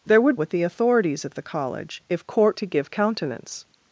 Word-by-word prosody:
There 220 +1 +7
would 285 +2 +4
with 155 +1 -3
the 180 -2 -1
authorities 175 -2 +2
of - - -10
the - - -9
college - - -7
if 175 -1 -3
Court 215 -2 +3
to 210 -1 -5
give 150 -5 -2
countenance. 205 - -3
195 Hz, 200 wpm, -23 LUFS, 165-220 Hz, -, There